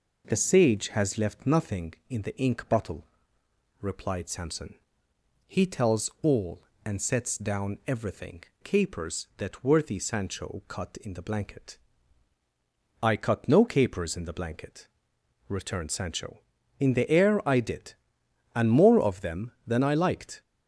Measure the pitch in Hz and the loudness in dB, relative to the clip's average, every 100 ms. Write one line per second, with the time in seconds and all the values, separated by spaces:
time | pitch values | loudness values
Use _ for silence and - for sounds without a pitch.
0 | _ _ - 110 - 185 170 104 - 110 | _ _ -4 -2 4 6 6 4 -2 -2
1 | 98 - 107 - 131 160 - 95 82 - | -2 0 -2 -2 0 0 0 -8 -8 -12
2 | _ 120 101 - 131 120 - 113 - 80 | _ -8 -6 -2 0 -2 0 0 0 -12
3 | _ _ _ _ _ _ _ _ 101 92 | _ _ _ _ _ _ _ _ -8 -6
4 | - 92 85 - 82 - 76 - _ _ | -6 -6 -6 -8 -8 -10 -14 -16 _ _
5 | _ _ _ _ _ - 185 - 117 110 | _ _ _ _ _ 0 0 2 2 2
6 | - _ 156 127 87 - _ _ - 98 | -2 _ 0 2 -2 -10 _ _ -8 -6
7 | - 123 - - 104 101 101 101 - 123 | -2 -2 -2 -6 -4 -4 -4 -6 -6 -6
8 | 107 - 87 87 - _ - 202 196 - | -6 -10 -14 -16 -20 _ 0 0 0 -4
9 | 82 - - - 98 - 127 156 151 95 | -8 -8 -12 -10 -10 -4 2 2 2 -6
10 | - 110 92 - 90 98 _ - 92 - | -4 -4 -4 -8 -10 -12 _ -10 -10 -10
11 | - 90 - 107 98 - - - _ _ | -10 -10 -6 -6 -6 -12 -20 -20 _ _
12 | _ _ _ _ _ _ _ _ _ _ | _ _ _ _ _ _ _ _ _ _
13 | 110 107 - 107 - 160 233 143 120 - | 0 0 0 -2 6 6 6 4 2 0
14 | 85 87 85 82 85 78 - - - _ | -6 -6 -8 -6 -8 -8 -16 -20 -20 _
15 | _ _ _ _ _ 98 - 92 78 - | _ _ _ _ _ -8 -6 -6 -6 -6
16 | 90 - - - _ _ _ _ 139 123 | -4 -6 -10 -16 _ _ _ _ 2 2
17 | 120 160 202 208 - 127 110 78 - - | 4 4 4 2 2 2 0 -8 -12 -20
18 | _ _ _ _ _ 117 113 123 208 233 | _ _ _ _ _ 0 4 8 8 6
19 | 107 92 87 85 120 _ - 117 139 151 | 2 -2 -6 -6 -10 _ -2 0 2 2
20 | 175 101 - - _ _ | 0 -2 -8 -20 _ _